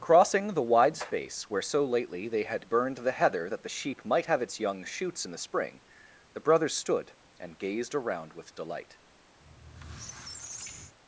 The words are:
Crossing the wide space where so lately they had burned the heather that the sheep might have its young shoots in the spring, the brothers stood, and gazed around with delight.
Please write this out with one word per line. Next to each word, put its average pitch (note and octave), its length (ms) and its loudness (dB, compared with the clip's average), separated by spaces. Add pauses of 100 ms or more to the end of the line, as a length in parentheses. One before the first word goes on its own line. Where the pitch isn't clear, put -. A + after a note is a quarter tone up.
Crossing G3 540 6
the D3 80 2
wide A#2 340 6
space - 500 -6
where G2 140 0
so C#3+ 240 0
lately A#2+ 420 -2
they A2 140 0
had F#2+ 260 -6
burned B2 300 2
the B2 140 -2
heather G2 400 0
that G#2+ 140 -4
the - 60 -8
sheep - 360 -8
might D#3 220 2
have D#3 140 2
its A2 160 -4
young G2 280 -2
shoots - 420 -6
in F#2 60 -8
the E2 80 -10
spring, D2+ 420 -4 (540)
the A#2 40 -8
brothers D#3 380 4
stood, - 360 -2 (260)
and F2 180 -14
gazed G#2+ 380 -4
around F#2 380 -4
with E2 200 -16
delight. D#2+ 460 -10 (2000)